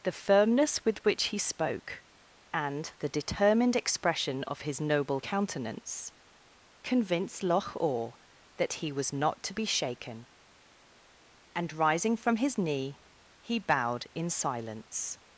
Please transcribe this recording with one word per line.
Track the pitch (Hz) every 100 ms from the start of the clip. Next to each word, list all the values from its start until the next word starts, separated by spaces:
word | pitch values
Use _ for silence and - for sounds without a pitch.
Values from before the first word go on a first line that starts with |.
The | 185
firmness | - - 196 214 240 302 -
with | - 208
which | 214 -
he | - 208
spoke, | - - 156 98 - - - - - - -
and | 165 147 143 156 -
the | 143
determined | 151 - - 202 220 247
expression | 240 - - 175 160 - 131
of | - -
his | 151 131
noble | 151 147 139 135
countenance, | - 202 202 143 113 - - - - - - - - - - -
convinced | - 254 196 170 185 -
Loch | 185 175 -
awe | - 165 120 117 - - - - -
that | 175
he | - 160
was | 139 131
not | 139 151 -
to | -
be | 196
shaken; | 220 - 135 123 - 113 117 - - - - - - - - - - - -
and | 175 175
rising | 156 156 165 220 226
from | 240 226
his | 277 233
knee, | 170 139 135 139 - - - -
he | - 233
bowed | 180 143 120 120 -
in | 170 170
silence. | - 147 123 113 110 - - - - -